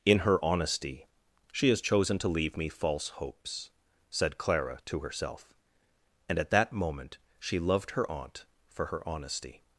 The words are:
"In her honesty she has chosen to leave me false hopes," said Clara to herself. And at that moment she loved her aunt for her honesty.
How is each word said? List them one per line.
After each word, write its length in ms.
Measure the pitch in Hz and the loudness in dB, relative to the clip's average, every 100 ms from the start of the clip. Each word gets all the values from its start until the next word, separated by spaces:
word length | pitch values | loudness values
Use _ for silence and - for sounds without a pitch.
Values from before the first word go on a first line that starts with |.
"In 140 | 101 101 | 6 6
her 240 | 104 92 | 6 4
honesty 640 | 80 90 78 - 73 65 - _ _ _ _ | 4 2 0 -4 -6 -10 -16 _ _ _ _
she 180 | - 139 | 2 4
has 120 | 110 | 4
chosen 360 | - 104 95 98 | 4 2 4 0
to 80 | 98 | 0
leave 280 | 82 78 - | 0 -2 -2
me 120 | 80 | -6
false 420 | - 80 76 - | -2 -2 -2 -6
hopes," 600 | - 69 - - - - _ _ _ _ | -8 -10 -10 -12 -12 -12 _ _ _ _
said 280 | - 78 - | 0 0 0
Clara 420 | - 82 64 67 - | 2 2 0 -8 -6
to 140 | 76 | -6
herself. 520 | 69 - 78 - - _ _ _ _ _ _ _ - | -6 -6 -8 -8 -18 _ _ _ _ _ _ _ -4
And 100 | 82 | -2
at 120 | 78 | 4
that 200 | 104 113 | 4 4
moment 460 | 104 85 71 64 - _ _ | -2 -4 -4 -12 -18 _ _
she 220 | - 92 | -4 -2
loved 320 | 85 98 - | 2 0 0
her 180 | - - | -4 -4
aunt 360 | 76 64 - - _ _ | -6 -10 -16 -20 _ _
for 160 | - 80 | -6 -4
her 220 | 82 - | -4 -6
honesty. 540 | 80 69 - 64 - _ | -8 -6 -10 -10 -18 _